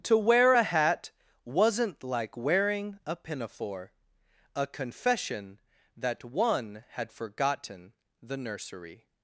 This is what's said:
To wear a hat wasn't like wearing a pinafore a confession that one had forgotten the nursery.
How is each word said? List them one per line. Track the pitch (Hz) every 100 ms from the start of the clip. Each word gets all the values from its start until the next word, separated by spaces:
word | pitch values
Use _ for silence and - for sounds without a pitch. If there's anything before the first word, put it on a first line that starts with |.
To | - 220
wear | 208 240 254
a | 247
hat | 180 165 151 175 - _ _ _
wasn't | 120 143 220 214 226 147
like | 127 120 110 120
wearing | 123 185 202 208 208 202 -
a | 170
pinafore | - 147 113 - 107 95 92 _ _ _ _ _ _ -
a | 143
confession | - 127 - 247 240 - 113 98 101 _ _ _ -
that | 123 120
one | 120 135 233 160 110 107 -
had | - 113
forgotten | - 113 101 139 135 - 95 90 _ _ _
the | 117 135
nursery. | 120 104 - 92 85 104 _ _